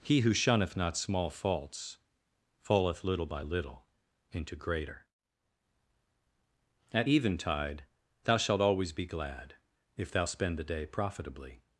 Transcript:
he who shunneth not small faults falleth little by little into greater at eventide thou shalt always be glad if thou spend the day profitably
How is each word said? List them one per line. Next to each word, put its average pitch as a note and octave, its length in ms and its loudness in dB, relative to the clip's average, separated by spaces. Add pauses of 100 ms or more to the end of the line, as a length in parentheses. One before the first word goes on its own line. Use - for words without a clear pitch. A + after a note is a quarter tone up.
he D3 200 4
who A2+ 120 6
shunneth G#2+ 420 4
not E2+ 220 0
small F2+ 320 -2
faults - 680 -4 (640)
falleth F#2 420 2
little F#2 220 0
by D2+ 180 -6
little E2 440 -6 (460)
into E2+ 240 -8
greater D#2+ 500 -6 (1900)
at A2+ 160 2
eventide E2+ 760 0 (400)
thou A#2 140 4
shalt G#2 240 2
always F#2+ 320 4
be F2+ 120 -6
glad C#2+ 500 -8 (420)
if F#2+ 140 -6
thou F2+ 140 2
spend F2 340 -2
the D#2+ 60 -6
day D#2 220 -6
profitably C#2 760 -8 (180)